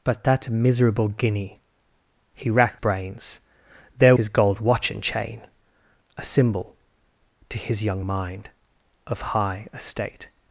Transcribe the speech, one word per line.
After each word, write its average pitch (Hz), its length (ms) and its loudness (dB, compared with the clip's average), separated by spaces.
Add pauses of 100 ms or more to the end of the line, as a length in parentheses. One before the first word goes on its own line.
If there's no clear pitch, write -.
But 120 200 -2
that - 260 0
miserable 117 600 2
guinea! 104 520 -4 (720)
He - 160 -6
racked 113 320 2
brains. 95 680 -6 (580)
There 127 160 10
his 113 140 4
gold 101 320 2
watch - 320 0
and 101 100 -10
chain, 110 400 -6 (760)
a - 60 -10
symbol, 113 520 0 (720)
to - 80 -10
his 107 260 -4
young 95 220 -2
mind, 95 460 -6 (560)
of - 160 -6
high 101 520 -4
estate. - 560 -8 (220)